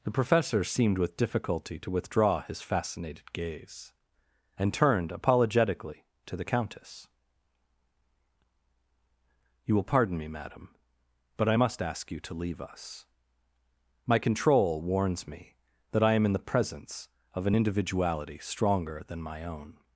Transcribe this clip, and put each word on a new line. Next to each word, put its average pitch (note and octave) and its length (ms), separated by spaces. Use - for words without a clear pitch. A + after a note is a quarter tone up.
The B2 80
professor C3 520
seemed G#2 340
with F2 200
difficulty F#2+ 600
to - 140
withdraw G#2+ 500
his - 200
fascinated F2 720
gaze, - 600
and G2 160
turned G2 380
apologetically A2 920
to - 100
the F2+ 100
Countess. - 640
"You A2 120
will G2 80
pardon A2+ 340
me, D#2 100
Madam, D#2 480
but G#2+ 100
I A2 80
must A#2 300
ask D#2+ 300
you D#2 80
to - 140
leave E2+ 260
us. - 460
My A2+ 120
control G#2+ 640
warns F#2 460
me - 300
that A2 120
I A2 100
am A2 120
in G2+ 80
the - 160
presence - 600
of F#2 120
an G2+ 120
individuality F2+ 840
stronger E2 680
than E2 160
my D#2+ 220
own. E2 340